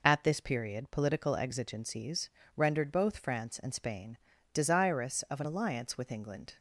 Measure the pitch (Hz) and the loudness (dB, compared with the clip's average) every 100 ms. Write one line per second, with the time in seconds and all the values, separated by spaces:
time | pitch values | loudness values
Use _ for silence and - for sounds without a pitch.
0 | 147 147 156 147 - 123 110 104 139 - | 6 6 4 0 0 -2 -2 -6 -4 0
1 | 143 151 147 107 127 120 - 107 113 117 | 2 2 0 0 0 -4 -6 -6 -8 -6
2 | 113 170 - _ - - 151 151 143 180 | -6 -6 -8 _ -14 0 2 2 0 2
3 | 208 - - 120 113 - 131 - 120 101 | 0 0 -2 -2 -4 -6 -6 -6 -6 -6
4 | 107 117 _ _ _ - 147 175 190 143 | -10 -14 _ _ _ 0 4 4 4 2
5 | 123 - - 139 147 175 226 120 120 - | -2 -4 -4 -4 -4 -2 -2 -2 -6 -8
6 | 123 110 107 95 - - | -6 -6 -8 -10 -14 -18